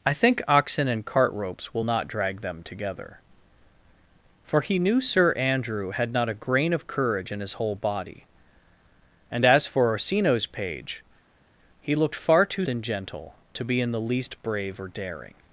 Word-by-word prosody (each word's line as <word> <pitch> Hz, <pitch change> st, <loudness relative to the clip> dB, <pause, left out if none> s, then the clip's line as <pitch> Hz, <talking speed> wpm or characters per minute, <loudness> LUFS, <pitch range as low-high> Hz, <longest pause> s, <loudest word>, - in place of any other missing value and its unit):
I -, -, +3 dB
think 240 Hz, +10 st, +4 dB
oxen 145 Hz, -1 st, +4 dB
and 110 Hz, -4 st, -2 dB
cart 130 Hz, -1 st, +3 dB
ropes 100 Hz, -1 st, -8 dB
will 115 Hz, -, -1 dB
not 115 Hz, 0 st, -1 dB
drag 95 Hz, -2 st, -3 dB
them 90 Hz, -5 st, -8 dB
together." 95 Hz, +2 st, -9 dB, 1.3 s
For 150 Hz, -, +2 dB
he 190 Hz, +5 st, -1 dB
knew 205 Hz, +8 st, +3 dB
Sir 185 Hz, -10 st, +5 dB
Andrew 120 Hz, -7 st, -1 dB
had 120 Hz, +3 st, -2 dB
not 120 Hz, -2 st, +1 dB
a -, -, -2 dB
grain 130 Hz, +9 st, +1 dB
of 165 Hz, -3 st, -2 dB
courage 115 Hz, -9 st, -2 dB
in 100 Hz, -, -7 dB
his 100 Hz, 0 st, -3 dB
whole 110 Hz, -3 st, -3 dB
body; 105 Hz, 0 st, -5 dB, 1.1 s
and 120 Hz, +1 st, -3 dB
as 125 Hz, +4 st, +7 dB
for 125 Hz, -3 st, +2 dB
Orsino's 115 Hz, -, +2 dB
page, -, -, -7 dB, 0.8 s
he 145 Hz, -, -1 dB
looked 155 Hz, -1 st, +1 dB
far 165 Hz, +4 st, +5 dB
too 190 Hz, -1 st, -2 dB
and 120 Hz, -2 st, -3 dB
gentle 105 Hz, -4 st, -7 dB, 0.2 s
to 125 Hz, -, -5 dB
be 125 Hz, +1 st, 0 dB
in 120 Hz, -1 st, -1 dB
the 115 Hz, -, -2 dB
least 125 Hz, +3 st, -3 dB
brave 100 Hz, -4 st, -5 dB
or 95 Hz, -, -8 dB
daring. 90 Hz, -4 st, -10 dB
120 Hz, 175 wpm, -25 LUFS, 105-145 Hz, 1.3 s, as